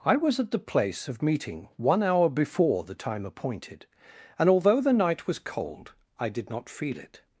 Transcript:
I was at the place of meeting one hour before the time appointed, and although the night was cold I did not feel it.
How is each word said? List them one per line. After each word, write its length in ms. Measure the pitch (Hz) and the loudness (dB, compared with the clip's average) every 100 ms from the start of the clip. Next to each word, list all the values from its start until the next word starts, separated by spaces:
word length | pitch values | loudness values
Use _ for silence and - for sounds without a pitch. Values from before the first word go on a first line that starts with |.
I 120 | 151 | 2
was 240 | 262 320 262 | 2 2 0
at 100 | 233 | -2
the 80 | 220 | -4
place 500 | - 135 101 - - | 0 0 0 -4 -10
of 140 | 117 | -2
meeting 480 | 151 151 - 78 76 - | 0 0 -4 -12 -14 -2
one 240 | 120 190 | 2 2
hour 260 | 196 180 165 | 2 4 2
before 560 | 135 143 - 165 92 | 2 -2 2 2 2
the 120 | - | -4
time 280 | 92 127 107 | -8 -6 -6
appointed, 640 | 98 - 131 101 - 78 - _ - - - - | -8 -8 -8 -8 -12 -20 -20 _ -20 -20 -20 0
and 100 | 170 | 4
although 320 | 185 185 247 | 6 4 4
the 120 | 269 | 4
night 340 | 240 175 165 - | 4 2 0 -4
was 100 | 175 | -6
cold 560 | - - 76 76 - _ _ - | -6 -6 -6 -10 -18 _ _ -8
I 80 | 117 | -6
did 220 | 110 104 | -6 -8
not 200 | 117 - | -10 -10
feel 280 | - 147 110 | -8 -6 -8
it. 240 | 71 - _ _ | -12 -20 _ _